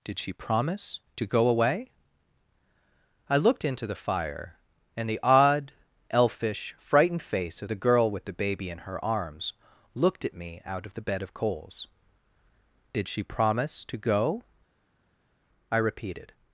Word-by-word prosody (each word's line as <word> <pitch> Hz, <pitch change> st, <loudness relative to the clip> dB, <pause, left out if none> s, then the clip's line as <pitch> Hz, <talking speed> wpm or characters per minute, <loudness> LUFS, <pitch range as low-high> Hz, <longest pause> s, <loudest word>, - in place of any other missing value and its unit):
"Did -, -, -8 dB
she -, -, -3 dB
promise 165 Hz, -, 0 dB, 0.2 s
to 115 Hz, -3 st, -3 dB
go 115 Hz, +3 st, +4 dB
away?" 120 Hz, -, +2 dB, 1.4 s
I 140 Hz, -, +5 dB
looked 225 Hz, -, +4 dB
into 130 Hz, -5 st, -2 dB
the 105 Hz, -2 st, -5 dB
fire, 80 Hz, -7 st, -4 dB, 0.4 s
and 115 Hz, 0 st, -3 dB
the 110 Hz, 0 st, -2 dB
odd, 140 Hz, +2 st, +6 dB, 0.4 s
elfish, 115 Hz, -3 st, +1 dB
frightened 170 Hz, +3 st, +4 dB
face 85 Hz, -2 st, -3 dB
of -, -, -8 dB
the 110 Hz, -, -3 dB
girl 120 Hz, +2 st, +5 dB
with 100 Hz, -2 st, -7 dB
the 100 Hz, -, -8 dB
baby 100 Hz, 0 st, -3 dB
in 85 Hz, -, -9 dB
her 95 Hz, +2 st, -9 dB
arms 100 Hz, -9 st, -2 dB, 0.4 s
looked -, -, +2 dB
at -, -, -3 dB
me 85 Hz, 0 st, -12 dB
out 95 Hz, +1 st, -7 dB
of 100 Hz, -, -15 dB
the 115 Hz, -, -8 dB
bed 100 Hz, -2 st, -3 dB
of 95 Hz, 0 st, -9 dB
coals. 105 Hz, -8 st, -4 dB, 1.0 s
"Did -, -, -2 dB
she -, -, -3 dB
promise 115 Hz, +6 st, 0 dB
to -, -, -8 dB
go?" 110 Hz, -, +1 dB, 1.3 s
I -, -, +3 dB
repeated. -, -, -3 dB
110 Hz, 150 wpm, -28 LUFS, 95-130 Hz, 1.4 s, odd